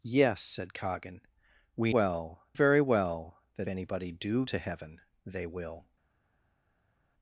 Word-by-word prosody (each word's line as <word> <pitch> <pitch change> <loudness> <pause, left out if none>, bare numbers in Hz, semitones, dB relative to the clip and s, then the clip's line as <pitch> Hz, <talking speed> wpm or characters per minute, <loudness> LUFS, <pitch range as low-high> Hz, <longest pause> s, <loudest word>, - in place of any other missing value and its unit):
"Yes," 125 -3 +4
said - - +3
Coggan. - - -7 0.5
"We 115 -1 +1
well 90 -7 0
very 145 0 +6
well 90 - 0 0.2
that - - -5
anybody 95 -1 -6
do 105 +9 -2
to 130 - -3
heaven, 80 +1 -10 0.2
they 95 -2 -7
will. 85 -1 -11
95 Hz, 115 wpm, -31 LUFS, 85-120 Hz, 0.5 s, very